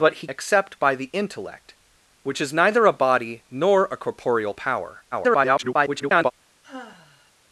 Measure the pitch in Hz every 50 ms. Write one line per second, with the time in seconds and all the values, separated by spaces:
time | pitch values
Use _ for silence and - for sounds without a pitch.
0 | 156 156 - - - 143 131 - - - 208 196 196 - - _ 139 139 135 127
1 | 135 131 - 190 208 185 - 117 98 87 - - _ - _ _ _ _ _ _
2 | _ _ _ _ _ 135 131 - 156 135 147 165 175 208 214 240 220 196 151 -
3 | 135 131 127 123 120 113 117 113 _ _ 123 131 156 196 202 190 190 - 127 -
4 | - 123 110 - - 131 120 113 107 104 98 - - 135 127 107 87 - - -
5 | _ _ 123 110 92 247 226 160 135 127 135 135 - 123 123 147 143 139 143 -
6 | - 143 196 170 160 127 _ _ _ _ _ _ _ - 262 262 240 220 214 180
7 | 160 147 143 135 _ _ _ _ _ _